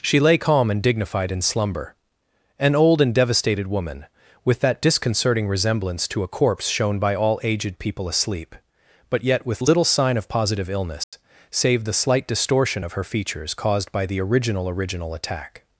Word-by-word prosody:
She 145 - +4
lay 160 +3 +6
calm 140 -9 +2
and 105 0 -2
dignified 100 -5 -1
in 95 -1 -4
slumber 100 +1 -1 0.6
an 140 +1 +3
old 160 +1 +6
and 125 -6 +3
devastated 115 -5 +2
woman, 85 -8 -6 0.4
with 125 0 +2
that 130 -3 0
disconcerting 125 -7 +2
resemblance 100 -3 -1
to - - -4
a - - -4
corpse - - 0
shown 105 -1 0
by 100 0 +1
all 110 +1 +1
aged 105 -4 -3
people 100 -3 -6
asleep, 85 0 -2 0.5
but - - -1
yet 130 -1 0
with 115 +1 -4
little 165 +5 +4
sign 130 -5 +3
of 100 -4 -5
positive 105 -4 -2
illness 95 -7 -6 0.3
save 120 -3 +2
the 110 - -5
slight 130 0 +2
distortion 120 -3 +1
of 85 -1 -9
her 95 - -4
features 90 -7 -5
caused 100 -3 -2
by 100 -2 -2
the 95 0 -4
original 105 -4 -1
original 90 -3 -6
attack. 80 - -9
105 Hz, 175 wpm, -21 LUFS, 95-125 Hz, 0.6 s, lay